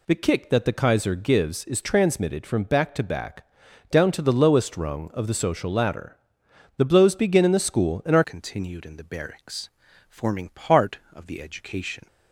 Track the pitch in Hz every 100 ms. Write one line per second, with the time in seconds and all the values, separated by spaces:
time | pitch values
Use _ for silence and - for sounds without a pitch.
0 | - 165 - 294 - 123 123 - 127 110
1 | 101 90 107 120 78 - - 127 - 202
2 | 185 - 82 73 - 113 101 143 156 -
3 | 98 71 57 - _ _ - - _ 156
4 | 185 170 135 120 156 143 - - 78 73
5 | 80 - 110 110 95 82 90 104 113 -
6 | - _ _ _ _ _ _ - 131 180
7 | 190 190 220 185 180 190 - 120 85 87
8 | - 160 156 85 - 104 90 87 80 78
9 | 80 87 76 - - - - _ _ _
10 | _ - 113 98 90 - - 160 101 -
11 | _ - 85 82 78 - - 95 90 -
12 | - _ _